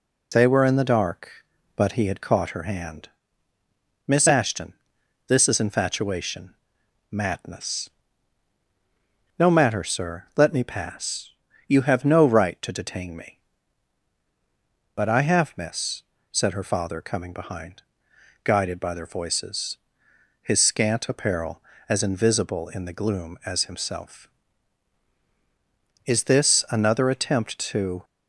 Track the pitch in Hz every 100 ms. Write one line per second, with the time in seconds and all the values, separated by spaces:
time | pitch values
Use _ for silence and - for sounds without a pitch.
0 | _ _ _ 117 123 135 131 135 131 117
1 | 92 - - - _ _ _ - 101 -
2 | 101 92 - 107 85 87 85 95 82 78
3 | - _ _ _ _ _ _ _ _ _
4 | - 143 160 135 - - 85 _ _ _
5 | _ _ _ 127 - 113 107 - 92 -
6 | 101 90 - 90 92 _ _ _ _ _
7 | _ 104 101 87 - 87 - - - _
8 | _ _ _ _ _ _ _ _ _ _
9 | _ _ _ - 175 165 131 107 - -
10 | 87 85 - - 151 131 120 104 82 -
11 | - - - _ _ _ _ 139 127 127
12 | 143 165 147 110 92 - - 95 90 -
13 | 90 82 - _ _ _ _ _ _ _
14 | _ _ _ _ _ _ _ _ _ -
15 | 104 120 147 175 160 - 82 - - -
16 | _ _ _ - 104 92 90 90 85 80
17 | - 90 90 90 - 87 85 - _ _
18 | _ _ _ _ - 104 92 90 87 85
19 | 82 92 85 - - - - - _ _
20 | _ _ _ _ - 104 - - 107 113
21 | - - 110 85 82 - _ - - 104
22 | 101 95 113 110 87 90 82 101 90 87
23 | 104 98 82 87 - 90 - 87 - 87
24 | - - - _ _ _ _ _ _ _
25 | _ _ _ _ _ _ _ _ _ _
26 | - 117 - 135 147 - - 110 107 110
27 | 131 131 - 135 104 - - 107 95 90
28 | - _